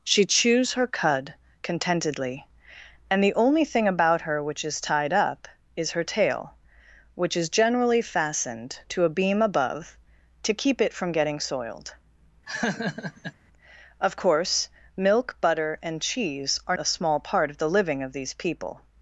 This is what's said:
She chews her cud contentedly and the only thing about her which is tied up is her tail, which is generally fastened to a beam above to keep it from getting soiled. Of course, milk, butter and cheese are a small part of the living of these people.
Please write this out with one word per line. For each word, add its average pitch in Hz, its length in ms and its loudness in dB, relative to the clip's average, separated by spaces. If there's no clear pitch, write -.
She - 220 4
chews 240 480 4
her 247 140 0
cud 139 480 0
contentedly 156 840 -2
and 196 160 2
the 196 120 4
only 285 300 4
thing 220 220 0
about 170 340 4
her 151 200 -2
which 147 240 -6
is 151 160 -6
tied 147 320 0
up 160 340 0
is 165 160 -4
her 170 120 -4
tail, 160 520 -2
which 180 240 -2
is 170 120 -2
generally 240 520 2
fastened 135 760 -4
to 180 140 0
a 160 100 2
beam 196 300 0
above 156 520 -2
to 214 140 0
keep 269 260 0
it 208 140 0
from 180 160 -4
getting 151 280 -2
soiled. 123 540 -8
Of 190 160 0
course, 175 520 2
milk, 202 440 2
butter 156 400 0
and 160 220 -6
cheese 139 640 -4
are 180 120 0
a - 160 -2
small 156 240 0
part 156 320 0
of 147 80 -16
the 156 120 0
living 160 340 2
of 131 80 -8
these 135 220 -8
people. - 460 -6